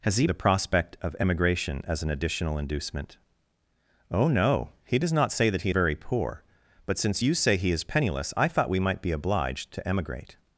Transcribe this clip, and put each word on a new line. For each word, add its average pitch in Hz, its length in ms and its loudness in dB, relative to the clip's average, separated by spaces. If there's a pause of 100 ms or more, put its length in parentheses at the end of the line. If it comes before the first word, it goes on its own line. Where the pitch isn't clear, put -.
'Has 104 160 2
he 127 80 4
the 87 80 0
prospect - 680 2
of 87 180 -4
emigration 87 680 2
as 80 140 -2
an 78 80 -2
additional 76 480 -2
inducement?' 71 600 -6 (920)
'Oh, 113 160 2
no, 107 420 2 (140)
he 123 140 -2
does 160 160 0
not 147 180 2
say 113 180 2
that 95 120 0
he 95 100 0
very 90 260 4
poor, 78 480 -4 (420)
but 98 140 -2
since - 240 0
you 131 140 2
say 113 220 2
he 90 160 0
is 80 120 -2
penniless 82 520 -2
I 139 120 0
thought 135 220 -2
we 92 100 2
might 95 220 0
be 87 100 -2
obliged 73 600 -2
to - 160 -8
emigrate. 78 480 -4 (220)